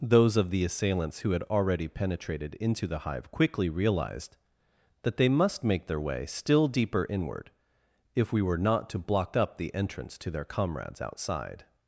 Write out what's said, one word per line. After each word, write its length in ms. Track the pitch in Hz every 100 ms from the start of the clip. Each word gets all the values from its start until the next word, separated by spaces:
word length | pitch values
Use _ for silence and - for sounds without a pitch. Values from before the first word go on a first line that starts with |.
Those 320 | 120 117 117
of 140 | 107 90
the 160 | 95
assailants 540 | 90 - 101 92 78 -
who 140 | 107
had 100 | 87
already 440 | - 107 95 87 80
penetrated 680 | - 95 85 - 78 73
into 320 | - 113 113 87
the 120 | 78
hive 340 | - 65 -
quickly 360 | - 160 - 90
realized 680 | 80 107 92 55 52 - _ _ _ _ _ _ _
that 140 | 120 -
they 120 | 127
must 360 | 139 196 -
make 220 | 113 92 -
their 120 | 76
way 260 | 76 64
still 440 | 69 - - 151 151
deeper 360 | 127 110 101 -
inward 420 | 101 78 50 - _ _ _ _ _ _
if 160 | - 110
we 100 | 110
were 160 | 95 85
not 320 | 104 113 -
to 80 | 101
block 360 | 82 101 92
up 220 | 127 104 -
the 180 | 82
entrance 420 | 95 98 - - -
to 120 | 92
their 140 | 78
comrades 560 | 73 - 92 73 - -
outside. 640 | 53 - - 80 50 50 - _